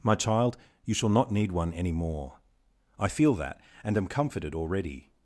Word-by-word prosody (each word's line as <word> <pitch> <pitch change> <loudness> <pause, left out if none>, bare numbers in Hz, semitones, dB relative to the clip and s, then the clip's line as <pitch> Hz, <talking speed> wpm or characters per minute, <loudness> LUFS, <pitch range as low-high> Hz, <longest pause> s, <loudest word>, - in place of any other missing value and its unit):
"My 110 -3 +5
child, 120 +2 +2 0.3
you 110 - -1
shall 110 +1 +2
not 120 +3 +4
need 105 -1 +1
one 85 -1 -1
any 85 +1 -2
more." 80 -4 -5 0.6
"I - - +1
feel 150 -3 +5
that, - - -7 0.2
and 105 0 -1
am 100 -3 +1
comforted 130 - -2
already. 80 -4 -4
100 Hz, 185 wpm, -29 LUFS, 85-115 Hz, 0.6 s, My